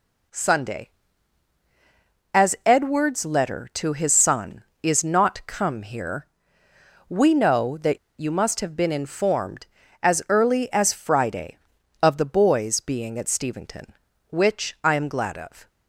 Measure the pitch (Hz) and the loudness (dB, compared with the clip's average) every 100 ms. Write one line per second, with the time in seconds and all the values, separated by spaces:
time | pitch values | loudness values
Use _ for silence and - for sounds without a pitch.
0 | _ _ _ - - 160 117 95 - _ | _ _ _ -6 0 0 0 -10 -12 _
1 | _ _ _ _ _ _ _ _ _ _ | _ _ _ _ _ _ _ _ _ _
2 | _ _ _ 196 196 170 - 254 269 285 | _ _ _ 2 2 2 4 4 4 0
3 | 302 254 160 151 123 - 120 - 156 147 | 0 -4 -2 0 0 -4 -10 -6 -4 -2
4 | 156 - - 131 92 101 _ _ 160 151 | 2 4 4 2 -4 -14 _ _ 0 0
5 | 160 175 202 - - - 190 120 104 117 | 2 2 2 -2 -14 -4 -4 -4 -10 -8
6 | 85 113 - _ _ _ _ _ _ _ | -6 -6 -10 _ _ _ _ _ _ _
7 | _ 180 302 302 196 123 117 156 156 - | _ 2 4 4 4 2 0 -2 -2 -2
8 | _ - 151 170 220 - 185 156 175 147 | _ -8 -4 -2 -2 -2 -8 -2 -2 -2
9 | 139 - 202 143 95 104 - _ _ _ | -6 -2 0 0 -2 -10 -20 _ _ _
10 | - 165 - 208 233 254 247 202 202 - | 2 2 2 2 4 0 -2 0 -2 -2
11 | - 147 120 98 80 _ _ _ _ _ | 0 0 2 -4 -12 _ _ _ _ _
12 | 160 147 143 190 202 127 110 - - 127 | 2 2 -2 2 4 2 0 -4 -4 -6
13 | 113 113 - - 131 107 78 - - _ | -4 -6 -6 -4 -4 -6 -14 -18 -18 _
14 | _ _ _ 160 202 - - - 160 147 | _ _ _ 2 2 0 -10 -2 0 0
15 | 147 131 107 90 82 - - _ | -2 -4 -6 -6 -16 -18 -20 _